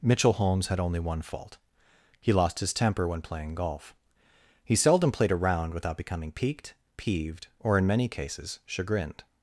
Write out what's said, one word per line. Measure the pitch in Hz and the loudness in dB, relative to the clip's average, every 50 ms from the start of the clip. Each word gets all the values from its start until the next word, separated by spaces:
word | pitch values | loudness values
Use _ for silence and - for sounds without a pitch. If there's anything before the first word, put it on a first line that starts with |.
Mitchell | - 117 123 - - 120 107 | 4 2 2 4 4 2 4
Holmes | - 101 95 95 95 92 | 4 2 2 2 2 0
had | - 95 92 | -2 -2 -2
only | 90 87 87 85 | 0 -2 -2 -2
one | 85 82 80 80 | -2 -4 -4 -6
fault. | 80 - - - - - - _ _ _ _ _ _ _ _ _ _ _ _ _ | -6 -8 -10 -12 -12 -16 -20 _ _ _ _ _ _ _ _ _ _ _ _ _
He | - 120 104 | 0 2 4
lost | 95 87 87 - - | 4 4 2 0 -4
his | 101 87 - | -6 -4 -2
temper | - 120 110 98 - 90 | 0 0 0 2 0 -2
when | 85 85 82 | -2 -2 -6
playing | - - 82 80 78 78 80 | -8 -8 -8 -8 -8 -8 -6
golf. | 87 90 82 73 - - - - _ _ _ _ _ _ _ _ _ _ _ _ _ _ | -4 -4 -4 -4 -8 -12 -20 -20 _ _ _ _ _ _ _ _ _ _ _ _ _ _
He | - 113 | 0 0
seldom | - - 151 170 185 175 143 | 4 6 6 6 6 4 2
played | - - 113 98 | 2 2 2 2
a | 95 | 2
round | 85 90 92 90 82 82 82 82 | 2 2 2 2 0 -2 -4 -6
without | 85 - 85 80 | -4 -4 -4 -6
becoming | - - - 95 82 80 78 | -6 -6 -6 -6 -6 -6 -8
piqued, | - - - 131 151 - - - - _ _ _ _ | -6 -4 -4 -4 -4 -6 -14 -20 -20 _ _ _ _
peeved, | - - 117 98 82 78 80 80 - - _ _ _ | -6 -4 -2 -2 -2 -2 -6 -8 -12 -16 _ _ _
or | - 113 101 | 0 2 4
in | 98 92 | 4 4
many | 95 104 117 123 | 4 4 2 0
cases | 113 - - 71 69 - - 78 82 - - _ | -2 -4 -6 -8 -8 -8 -12 -12 -14 -14 -14 _
chagrined. | - - - 90 - 107 104 82 73 - - - _ _ _ | -10 -6 -6 -2 -2 -2 -2 -2 -4 -10 -14 -20 _ _ _